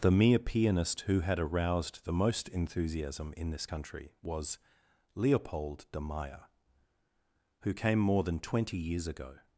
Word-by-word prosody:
The 95 - +7
mere 110 +6 +8
pianist 105 -8 +2
who 95 -2 +2
had 95 +1 0
aroused 85 +1 -1
the - - -4
most 100 +5 +2
enthusiasm 80 -4 -4
in 85 -1 -4
this 75 - -5
country 75 -2 -10
was 80 -2 -4 0.6
Leopold 90 - 0
de - - -6
Meyer, 75 -2 -7 1.2
who 100 - 0
came 110 +2 +2
more 100 -2 +4
than 85 -2 -2
twenty 110 +3 -1
years 85 0 -3
ago. 65 -2 -11
85 Hz, 145 wpm, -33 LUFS, 80-100 Hz, 1.2 s, mere